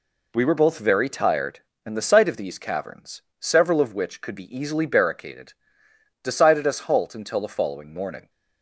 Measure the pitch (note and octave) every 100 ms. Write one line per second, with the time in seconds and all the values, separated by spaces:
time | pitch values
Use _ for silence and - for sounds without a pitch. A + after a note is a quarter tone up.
0 | _ _ _ A#2 B2+ D#3 D#3 - G#2+ G2
1 | C3 - G#2 D2+ C#2 - _ _ A2+ A2
2 | - G#3 F#3 A#2 F#2+ - - D#2+ - G1+
3 | - - _ _ - D#3+ F3 D#3+ B2+ G2+
4 | F2+ - - F#2+ F2+ B2+ C#3+ D#3 D#3 A#2
5 | F2+ D#2+ D#2 B1+ C2 _ _ _ _ _
6 | _ _ B2+ - D#3+ D#3 C#3+ B2+ - C3+
7 | E2+ A2+ G2+ G#2 G2+ - D#2 C#2+ D2+ E2
8 | F#2+ D2 _ _ _ _